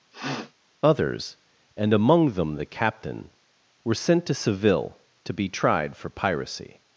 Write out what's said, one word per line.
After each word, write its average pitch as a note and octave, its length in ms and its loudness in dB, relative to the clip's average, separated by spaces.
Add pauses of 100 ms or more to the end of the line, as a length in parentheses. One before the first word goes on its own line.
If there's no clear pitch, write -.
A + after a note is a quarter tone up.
(800)
Others, F2 540 0 (400)
and G#2+ 160 2
among C3+ 400 4
them E2 220 -2
the D2 120 -8
captain, - 640 -6 (520)
were A#2 140 0
sent E3+ 300 2
to D#3 80 -2
Seville F#2+ 640 0 (260)
to - 100 -6
be G2 140 -2
tried E2+ 480 0
for - 120 -12
piracy. - 720 -6 (160)